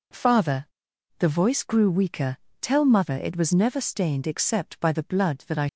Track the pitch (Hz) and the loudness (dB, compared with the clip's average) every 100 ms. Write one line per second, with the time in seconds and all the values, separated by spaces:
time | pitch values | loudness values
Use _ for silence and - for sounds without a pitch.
0 | _ - 247 240 160 135 - _ _ _ | _ -2 2 2 2 -4 -6 _ _ _
1 | _ _ 170 156 196 277 - 226 208 175 | _ _ 0 2 0 0 -2 2 2 2
2 | 185 - 131 135 _ _ - 285 285 214 | -2 -2 -4 -6 _ _ -2 2 4 4
3 | 175 135 120 170 160 180 226 277 - - | 2 -4 -4 -2 0 2 2 -2 -6 -4
4 | 170 139 156 151 - 214 - - 165 151 | -2 -2 -4 -4 -4 -4 -6 -2 -2 -2
5 | - 190 190 135 - 147 147 | -2 -2 0 -2 -4 -2 -2